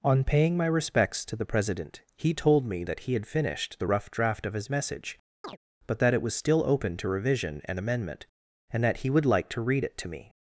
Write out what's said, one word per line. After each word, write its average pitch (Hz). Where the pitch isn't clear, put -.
On 135
paying 156
my 170
respects 156
to -
the 110
President, 95
he 160
told 151
me 90
that 85
he 127
had 107
finished -
the 92
rough 101
draft 113
of 101
his 104
message, -
but 113
that 123
it 117
was 110
still 156
open 107
to 98
revision 95
and 92
amendment, 104
and 113
that 117
he 131
would 147
like 98
to 117
read 131
it -
to -
me. 76